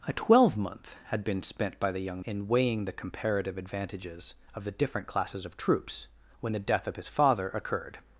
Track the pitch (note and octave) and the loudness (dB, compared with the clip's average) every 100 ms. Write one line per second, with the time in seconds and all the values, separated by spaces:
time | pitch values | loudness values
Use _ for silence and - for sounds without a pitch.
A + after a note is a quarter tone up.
0 | - - - A#3+ A#3 G#2+ F#2 - - - | -4 -4 8 8 8 4 -4 -6 -16 -20
1 | - A2 G2+ F#2+ - - G2+ - G2 F#2+ | -6 -4 -2 -2 -2 -2 -4 0 -2 -2
2 | F#2+ F2+ G2+ G2+ G2+ A#2+ B2+ A2 F#2+ - | -4 -6 -6 -6 2 4 4 0 -4 -6
3 | F#2 - A2+ G2+ F#2+ F#2+ F#2 G2+ G2 F#2 | -10 -4 0 0 0 -6 -6 -6 -6 -8
4 | F2 E2+ F2 - - G#2+ G2+ G2+ C#3 G#2 | -10 -10 -12 -14 -12 -8 -8 -2 -2 -2
5 | F#2 G2+ F2+ G2 F2+ - - B2 - - | -2 -2 -2 -6 -10 -4 2 2 2 -12
6 | - - - - A2+ G#2+ G2+ G#2 - - | -14 -20 -20 -8 -4 -2 2 0 0 -6
7 | - - C#3+ G#2+ F#2+ G#2+ - F#2+ D2+ - | -4 4 6 4 0 -4 -2 -4 -4 -16
8 | - | -20